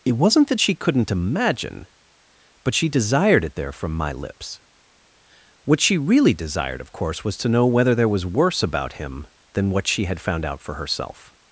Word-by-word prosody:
It 125 -2 0
wasn't 220 - +5
that 255 -5 0
she 200 - +4
couldn't 120 -10 -1
imagine, 90 -1 -2 0.8
but - - -1
she 165 - +2
desired 135 -8 +3
it - - -8
there 70 0 -6
from 80 +2 -7
my 75 -2 -4
lips. 70 +2 -11 1.0
What 150 +2 +3
she 195 - +4
really 235 - +4
desired 65 -5 -5
of 65 - -15
course - - -6
was 105 -2 -4
to 125 - -2
know 120 +1 +3
whether 125 0 +3
there 115 -1 +3
was 100 -3 -2
worse 160 - +1
about - - -3
him 75 -1 -11 0.3
than 100 -1 0
what 100 +1 -2
she 110 - +1
had 90 -2 -5
found 80 -1 -4
out 70 -2 -7
for - - -10
herself. - - -7
105 Hz, 195 wpm, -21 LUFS, -, 1.0 s, wasn't